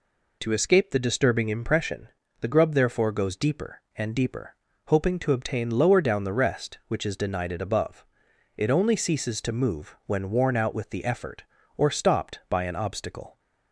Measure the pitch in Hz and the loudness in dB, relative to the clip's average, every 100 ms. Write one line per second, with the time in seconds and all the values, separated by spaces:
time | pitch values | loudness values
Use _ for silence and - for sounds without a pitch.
0 | _ _ _ _ 110 107 - 180 - 135 | _ _ _ _ -4 -2 4 2 4 -2
1 | 120 - 131 113 110 110 120 160 - - | -2 2 2 2 0 -4 0 0 0 -10
2 | - _ _ _ 147 151 160 143 123 - | -12 _ _ _ 2 4 6 4 2 2
3 | 110 104 98 - 151 - - - _ - | 0 2 -2 0 -2 -2 -10 -14 _ -8
4 | 107 117 127 57 - _ _ _ - 156 | -4 0 -2 -2 -14 _ _ _ 2 2
5 | 180 180 - 127 - 127 117 117 170 196 | 2 -2 0 -2 0 -4 0 2 6 4
6 | 139 104 98 107 123 - - - _ 110 | 4 0 0 0 0 -2 -14 -18 _ -4
7 | 104 95 101 95 87 85 95 107 - - | -4 -4 -4 -2 -4 -4 0 0 0 -8
8 | _ _ _ _ _ - 110 147 220 226 | _ _ _ _ _ -4 0 2 2 0
9 | - 151 - 110 - 117 127 78 - - | 0 -2 -2 -4 -4 0 -2 -2 -10 -18
10 | - 101 95 113 131 120 110 - - 92 | -4 -4 0 0 2 2 0 -4 -6 -4
11 | - 120 - - - _ _ - 147 - | -4 -4 -8 -14 -20 _ _ 0 0 2
12 | 190 120 - - _ 92 90 85 104 - | 2 2 -2 -16 _ -2 -2 -4 -6 -6
13 | 90 - - _ _ _ _ | -12 -12 -16 _ _ _ _